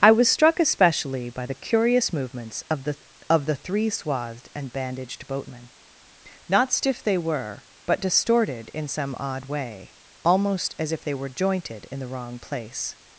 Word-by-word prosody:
I 215 - +13
was 235 +2 +6
struck 320 +6 +6
especially 145 - +3
by 125 +1 -7
the 135 - -4
curious 230 - +3
movements 125 -7 -5
of 140 -4 -1
the 150 -1 -2 0.3
of 160 -3 +4
the 155 0 0
three 210 +9 -1
swathed 125 - -4
and 135 -4 -7
bandaged 130 -3 -6
boatmen, 130 -3 -8 0.8
not 205 +8 +4
stiff 270 -2 +2
they 200 -4 +2
were, 145 - -4 0.2
but - - +2
distorted 190 - +3
in 155 -1 -5
some 140 -1 -3
odd 135 -1 -5
way, 125 -9 -6 0.3
almost 190 +2 +3
as 160 -1 -2
if 160 - -4
they 145 - -2
were 135 0 -5
jointed 175 - -2
in 135 - -6
the 130 - -7
wrong 125 -1 -8
place. 120 -3 -6
140 Hz, 170 wpm, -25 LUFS, 130-190 Hz, 0.8 s, I